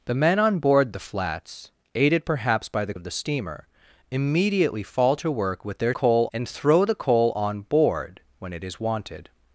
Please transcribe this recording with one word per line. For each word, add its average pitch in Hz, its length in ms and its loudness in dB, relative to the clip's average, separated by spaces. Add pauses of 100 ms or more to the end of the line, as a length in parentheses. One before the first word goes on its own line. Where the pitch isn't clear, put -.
The 123 100 -2
men 165 240 4
on 214 180 2
board 139 360 4
the - 140 -12
flats, 85 600 -6 (240)
aided 147 320 2
perhaps 117 420 -2
by 104 180 -4
the 98 80 -8
of 90 120 -10
the 87 60 -8
steamer, 98 580 -6 (420)
immediately 151 720 0
fall 127 340 2
to 165 140 -4
work 98 340 -4
with 101 140 -8
their 117 160 0
coal 117 420 2
and 117 160 -6
throw 165 380 2
the 220 80 -2
coal 117 380 2
on 104 280 -2
board 101 600 0 (180)
when 87 160 -10
it 85 100 -10
is 92 160 -10
wanted. 107 480 -6 (260)